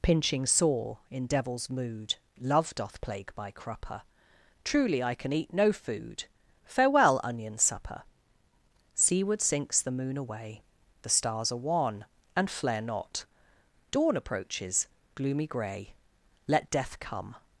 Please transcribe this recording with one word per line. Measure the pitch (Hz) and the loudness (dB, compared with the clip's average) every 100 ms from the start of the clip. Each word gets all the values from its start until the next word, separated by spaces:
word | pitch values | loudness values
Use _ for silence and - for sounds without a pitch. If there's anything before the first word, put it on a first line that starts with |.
Pinching | - 160 147 135 135 | 6 4 2 0 2
sore, | - 165 123 113 110 _ | 4 4 2 -4 -10 _
in | 135 123 | -8 0
devil's | 139 123 123 - | 0 0 -6 -6
mood, | 131 123 110 107 - _ - | -4 -4 -6 -6 -8 _ -8
Love | 131 147 160 | 2 2 2
doth | - 101 - | -6 -8 -8
plague | - 101 101 - | -8 -8 -10 -12
my | 101 | -12
crupper: | - - 107 - - - _ _ _ _ _ | -10 -12 -10 -10 -12 -14 _ _ _ _ _
Truly | - 294 254 139 | 0 2 2 2
I | 123 | 0
can | 123 135 | -2 -2
eat | 156 - | -2 -2
no | 175 214 | 2 4
food: | 208 - 107 113 - - _ _ _ | 2 -6 -8 -8 -12 -14 _ _ _
Farewell, | - - 262 285 196 135 | -4 4 6 8 6 6
onion | 120 117 110 107 | -2 -6 -8 0
supper! | - 104 - - - _ _ _ _ _ _ _ _ | 0 0 -10 -12 -16 _ _ _ _ _ _ _ _
Seaward | - - 180 196 214 | 2 4 4 2 0
sinks | - 147 143 - | 2 0 2 0
the | - | 0
moon | 127 131 139 | -2 -2 -4
away, | 127 110 113 110 _ _ _ _ | -6 -8 -10 -14 _ _ _ _
The | 113 | 0
stars | - 120 110 113 | 2 2 -2 -2
are | 120 | -2
wan, | 139 170 127 104 - _ _ | 0 0 0 -2 -14 _ _
and | - 196 | -2 -2
flare | - 131 110 | -2 -2 -2
not: | 113 104 - - - _ _ _ _ _ _ | -4 -6 -6 -10 -10 _ _ _ _ _ _
Dawn | 277 320 196 | 2 2 2
approaches, | - 101 95 - 95 92 - _ _ | -2 -6 -4 -8 -2 -2 -4 _ _
gloomy, | - 139 143 | -4 -2 0
grey, | 151 127 104 98 101 - _ _ _ _ - | -2 -4 -4 -8 -12 -20 _ _ _ _ 0
Let | 147 - | 0 2
Death | 143 127 - | -2 -2 -10
come! | - 104 98 - _ _ | -10 -8 -10 -14 _ _